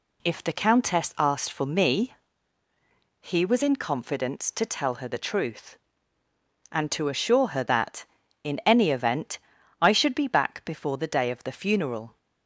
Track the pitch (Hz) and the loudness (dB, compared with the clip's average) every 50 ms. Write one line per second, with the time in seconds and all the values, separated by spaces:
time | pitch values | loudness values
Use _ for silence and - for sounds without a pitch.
0 | _ _ _ _ _ 170 165 - - 170 156 - - 214 233 254 240 - 185 170 | _ _ _ _ _ -4 -4 -2 -4 -6 -4 0 2 4 4 4 2 2 0 0
1 | 156 - - - 151 143 139 139 - - - - 139 135 151 196 185 135 127 175 | -2 -2 -2 0 0 0 0 -2 -6 -8 -4 -4 -4 -2 2 2 2 2 2 0
2 | 240 - - _ _ _ _ _ _ _ _ _ _ _ _ _ _ _ _ _ | -2 -4 -8 _ _ _ _ _ _ _ _ _ _ _ _ _ _ _ _ _
3 | _ _ _ _ _ - - 170 175 185 240 247 277 285 277 - - - 147 127 | _ _ _ _ _ -4 0 0 2 2 2 2 2 0 0 0 0 -4 -4 -4
4 | 120 - 147 131 131 123 - - - - _ - - - - - 143 135 123 - | -2 -6 -4 -2 -2 -4 -4 -4 -8 -8 _ -4 -4 -4 -4 -4 -2 -4 -4 -4
5 | 127 120 123 - - - - 202 156 120 113 - - - - _ _ _ _ _ | -6 -6 -6 -6 -6 -4 -2 -2 -2 -2 -6 -10 -20 -20 -20 _ _ _ _ _
6 | _ _ _ _ _ _ _ _ _ _ _ _ _ - - 160 151 147 - - | _ _ _ _ _ _ _ _ _ _ _ _ _ -6 -4 -4 -2 -2 -4 -2
7 | 156 143 139 - - - 233 262 269 190 139 135 123 - 127 113 - - - - | -2 -4 -2 -4 2 4 4 4 4 2 0 -2 2 2 2 2 2 -2 -6 -16
8 | - _ _ _ _ _ _ _ _ 151 143 - - 202 233 240 214 160 139 127 | -16 _ _ _ _ _ _ _ _ -6 -6 0 4 4 6 6 6 4 2 2
9 | 123 117 120 151 202 _ - - _ _ _ _ _ _ _ _ 165 185 214 - | 0 0 0 0 -4 _ -12 -12 _ _ _ _ _ _ _ _ 4 4 4 4
10 | - 294 254 - 285 254 - 147 135 - _ - _ - 160 - - 151 135 131 | 2 0 0 -2 -2 2 2 0 0 0 _ -10 _ -10 -10 -4 -4 -4 -2 -2
11 | 156 156 - 143 127 123 123 - - 135 - - - 196 214 202 165 131 120 110 | -4 -2 0 0 0 0 -2 -4 -8 -10 -10 -6 -2 0 0 0 0 -2 -4 -6
12 | 113 139 _ _ _ _ _ _ _ | -8 -12 _ _ _ _ _ _ _